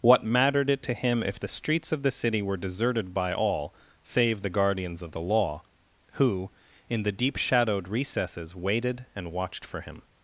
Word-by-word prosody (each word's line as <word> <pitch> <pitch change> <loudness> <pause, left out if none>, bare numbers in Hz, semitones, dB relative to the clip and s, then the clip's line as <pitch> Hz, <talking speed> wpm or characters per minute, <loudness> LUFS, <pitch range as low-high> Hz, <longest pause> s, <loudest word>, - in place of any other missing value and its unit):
What 125 0 +8
mattered 135 +5 +4
it 140 -1 +2
to 125 - -1
him 120 -1 +1
if 100 - -4
the - - -4
streets 160 +1 +1
of 155 -3 -1
the 135 - +3
city 115 -3 +1
were 100 -1 -2
deserted 95 +2 -1
by 90 -1 0
all, - - -1 0.3
save 115 -4 +2
the 100 - -2
guardians 95 -3 0
of 85 -2 -10
the - - -6
law, 90 -4 +1 0.5
who, 95 -9 +1 0.4
in 115 -3 -1
the 105 - +1
deep 125 +7 0
shadowed 110 -7 +2
recesses 95 -7 -3
waited 120 +7 -1
and 90 -5 -7
watched 90 +1 -5
for - - -8
him? - - -14
110 Hz, 190 wpm, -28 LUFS, 95-125 Hz, 0.5 s, What